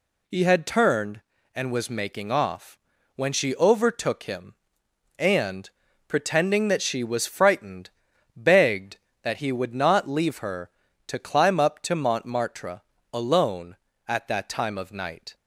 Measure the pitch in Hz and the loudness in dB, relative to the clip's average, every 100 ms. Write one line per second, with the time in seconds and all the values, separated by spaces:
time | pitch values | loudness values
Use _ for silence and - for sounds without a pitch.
0 | _ _ _ 185 180 180 151 226 226 117 | _ _ _ 0 4 4 2 2 4 2
1 | 104 104 _ _ _ 123 131 120 113 113 | -2 -10 _ _ _ -8 -2 -2 -4 -6
2 | 101 - 101 135 113 87 - _ _ _ | -6 -8 -2 0 0 -4 -16 _ _ _
3 | _ - 135 135 135 - 180 226 233 - | _ -6 -4 -2 -4 4 4 6 2 0
4 | 143 113 - 92 95 _ _ _ _ _ | -4 -4 -6 -10 -10 _ _ _ _ _
5 | _ - 175 190 101 95 - _ _ _ | _ -4 0 0 -2 -8 -14 _ _ _
6 | _ 147 - 160 185 208 214 180 - 131 | _ -4 0 0 2 0 2 0 -2 -4
7 | 117 117 - - 196 180 101 92 92 _ | -4 -4 -4 4 4 4 -6 -16 -18 _
8 | _ _ _ - 117 190 139 101 98 - | _ _ _ -2 4 6 6 0 -8 -20
9 | _ _ 120 110 143 123 123 123 147 190 | _ _ -6 -4 -4 -2 -4 0 2 2
10 | 139 143 165 - 104 90 87 _ _ _ | 0 -2 -2 -4 -8 -8 -12 _ _ _
11 | - 135 - 143 180 180 151 - - 170 | -12 -10 -2 2 4 4 0 0 -4 -2
12 | 131 113 120 123 117 - 98 90 _ _ | 0 -2 -2 -4 -4 -6 -12 -12 _ _
13 | _ 120 120 170 135 90 87 92 _ _ | _ -6 2 2 2 -4 -12 -20 _ _
14 | - 117 - 107 - - 113 98 92 98 | -6 -6 -2 -4 -4 -4 -4 -4 -8 -10
15 | 90 82 - - | -10 -12 -20 -20